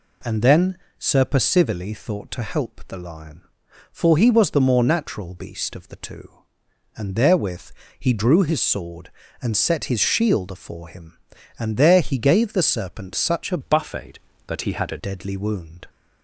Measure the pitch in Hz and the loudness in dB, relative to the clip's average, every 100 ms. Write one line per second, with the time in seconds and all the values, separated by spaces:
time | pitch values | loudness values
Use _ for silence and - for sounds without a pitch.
0 | _ _ 117 110 120 156 185 180 _ _ | _ _ -4 2 6 6 4 -4 _ _
1 | - 135 131 135 - 180 131 90 92 107 | 0 2 4 2 2 2 2 0 -6 -8
2 | - 104 - - 110 160 123 - - 92 | -6 -6 -6 -8 -4 -4 -4 -8 -10 -10
3 | 87 80 78 73 _ _ _ - _ - | -10 -10 -14 -16 _ _ _ -20 _ 0
4 | 165 156 233 226 196 143 131 123 123 165 | 4 6 6 4 4 4 4 4 2 0
5 | - - 87 87 95 95 - 92 - - | -4 -10 -10 -10 -12 -8 -10 -10 -14 -16
6 | - 90 - _ _ _ _ _ _ - | -12 -14 -16 _ _ _ _ _ _ -8
7 | 101 95 139 180 101 87 - - - _ | -4 2 4 4 0 -6 -14 -20 -20 _
8 | 127 110 113 170 151 160 - 101 87 85 | -2 2 4 4 4 0 -2 -4 -6 -12
9 | 80 _ - _ 120 110 - 170 - 120 | -16 _ -20 _ -4 -2 0 -2 0 -2
10 | - - 226 120 92 92 - 85 85 90 | 0 0 2 0 -2 -12 -10 -12 -12 -14
11 | 80 _ _ - - - 113 107 151 180 | -18 _ _ -20 -20 -6 -4 4 6 6
12 | - 127 131 185 226 190 - - 95 - | 4 2 4 4 2 0 -2 -2 -6 -8
13 | 95 - - 170 - 175 - 151 - 69 | -8 -6 -4 -4 -4 -6 0 -2 -2 -12
14 | 60 - _ _ - - - 98 90 78 | -12 -20 _ _ -10 -6 -4 -4 -6 -4
15 | 101 95 98 95 104 101 80 85 - _ | -6 -6 -6 -4 -4 -4 -8 -18 -20 _
16 | _ _ | _ _